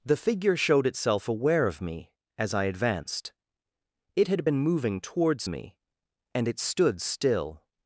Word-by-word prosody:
The 150 Hz, 0 st, +3 dB
figure 205 Hz, -4 st, +1 dB
showed 140 Hz, -4 st, +4 dB
itself 105 Hz, -5 st, 0 dB
aware 140 Hz, +8 st, +2 dB
of -, -, -6 dB
me, 85 Hz, -2 st, -9 dB, 0.2 s
as 110 Hz, -1 st, -2 dB
I 100 Hz, -2 st, +1 dB
advanced. 95 Hz, -2 st, -2 dB, 0.8 s
It 200 Hz, -, +4 dB
had 190 Hz, -1 st, -1 dB
been 150 Hz, -4 st, +2 dB
moving 135 Hz, -, 0 dB
towards 155 Hz, -, 0 dB
me, 85 Hz, -, -9 dB, 0.6 s
and 120 Hz, -2 st, 0 dB
it 115 Hz, -, -3 dB
stood -, -, +2 dB
still. 80 Hz, +1 st, -1 dB
120 Hz, 155 wpm, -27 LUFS, 100-160 Hz, 0.8 s, showed